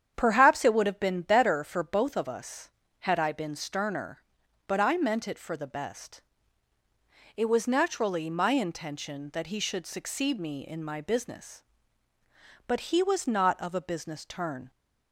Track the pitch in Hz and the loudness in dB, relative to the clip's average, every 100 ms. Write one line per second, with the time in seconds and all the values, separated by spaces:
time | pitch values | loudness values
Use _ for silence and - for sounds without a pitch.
0 | _ - 233 214 277 311 254 220 202 190 | _ 0 2 8 8 8 4 4 0 0
1 | 190 185 170 220 233 147 147 180 160 196 | 0 0 4 6 6 2 0 -4 0 0
2 | 269 190 135 110 - - - _ _ _ | 0 -2 -4 -8 -12 -16 -18 _ _ _
3 | - 170 156 151 156 147 - 196 208 170 | 0 2 0 -2 -8 -8 -6 -4 -2 -4
4 | 95 - _ _ _ _ - 196 208 349 | -8 -14 _ _ _ _ -2 2 2 2
5 | 262 220 208 - - 156 139 135 127 101 | 2 0 -4 -10 -8 -8 -6 -8 -8 -12
6 | - - _ _ _ _ _ _ _ _ | -20 -20 _ _ _ _ _ _ _ _
7 | _ _ - - 220 226 233 262 320 - | _ _ -16 -4 2 2 4 2 2 0
8 | 214 175 160 165 190 277 180 - 165 143 | 0 0 -2 0 2 2 0 -4 -10 -10
9 | - 143 143 165 156 208 - 190 - 190 | -10 -10 -8 -8 -6 -4 -4 -4 -6 -10
10 | - - 277 240 165 139 - 160 156 151 | -8 -4 -2 -2 -4 -8 -8 -8 -6 -8
11 | 151 240 - - - - _ _ _ _ | -2 -2 -2 -14 -16 -20 _ _ _ _
12 | _ _ _ _ - - - 240 - 339 | _ _ _ _ -20 -20 -4 -4 0 2
13 | 370 381 - 208 185 - 180 180 165 165 | 2 0 0 4 2 2 -4 -6 -4 -6
14 | - 156 - - 170 131 127 _ _ _ | -6 -12 -12 -6 -6 -6 -12 _ _ _
15 | _ | _